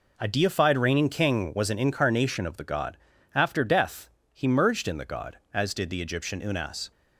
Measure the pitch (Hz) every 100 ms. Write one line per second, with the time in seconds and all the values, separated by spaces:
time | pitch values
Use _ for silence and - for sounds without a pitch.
0 | _ _ 110 127 180 - 151 135 123 139
1 | 147 - 156 120 87 98 104 104 135 -
2 | 135 117 131 - 87 - - 73 65 -
3 | _ _ _ 139 160 165 113 175 131 -
4 | - _ _ - 131 127 196 233 - 78
5 | 64 64 62 - _ 104 101 - 90 90
6 | 87 87 - 92 104 92 73 - - _
7 | _